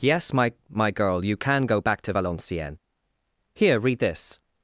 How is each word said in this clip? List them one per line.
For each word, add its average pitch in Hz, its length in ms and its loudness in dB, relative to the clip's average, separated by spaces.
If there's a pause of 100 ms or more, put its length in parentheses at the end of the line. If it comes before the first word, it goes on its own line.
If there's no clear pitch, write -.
"Yes, 143 320 0
my 123 180 2 (180)
my 107 220 0
girl, 92 340 0
you 104 100 0
can 135 300 0
go 107 160 2
back 107 220 0
to 101 100 -6
Valenciennes. 85 640 -4 (800)
Here, 160 240 4
read 123 220 0
this." - 420 -4 (220)